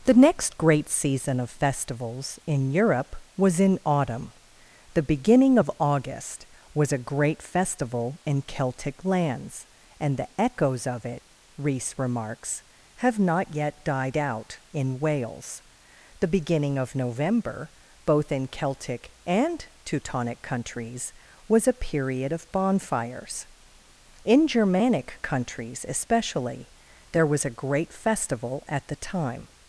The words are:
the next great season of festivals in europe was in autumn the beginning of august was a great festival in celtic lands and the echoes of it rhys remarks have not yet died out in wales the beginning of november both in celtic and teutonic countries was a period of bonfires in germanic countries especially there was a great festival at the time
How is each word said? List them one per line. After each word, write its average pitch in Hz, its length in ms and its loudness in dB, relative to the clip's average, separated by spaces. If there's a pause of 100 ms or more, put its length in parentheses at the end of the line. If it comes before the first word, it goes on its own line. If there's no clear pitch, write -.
the 254 100 8
next 277 420 6
great 156 320 4
season 135 500 -2
of 123 120 -6
festivals 127 960 -4
in 139 200 0
europe 147 480 0 (220)
was 185 220 2
in 190 260 6
autumn 131 480 0 (640)
the 160 80 4
beginning 233 560 6
of 147 200 2
august 143 680 -2 (280)
was 147 160 2
a 127 160 -2
great 147 360 0
festival 127 840 -2
in 139 220 0
celtic - 580 -6
lands 180 640 -2 (320)
and 143 160 0
the 127 120 -4 (100)
echoes 147 480 0
of 123 180 -6
it - 180 -10 (360)
rhys 139 400 -4
remarks 120 640 -6 (340)
have 240 220 0
not 180 360 2
yet 147 300 -4
died 135 320 -2
out 127 420 -4 (140)
in 131 280 -2
wales 135 600 -4 (600)
the 175 140 2
beginning 147 440 0
of 131 160 -4
november 143 760 -2 (360)
both 147 260 2
in 131 160 -2
celtic - 640 -6 (160)
and 269 400 0 (180)
teutonic 120 560 -4
countries 120 720 -8 (340)
was 220 220 4
a - 160 0
period 131 480 -2
of - 200 -8
bonfires 185 960 -2 (760)
in 285 240 6
germanic 208 720 2
countries 123 680 -6
especially 131 840 -2 (420)
there 165 140 4
was 147 180 0
a 123 160 -6
great 143 320 -2
festival 139 720 -4
at 143 220 -4
the 143 80 -6
time 127 540 -6 (200)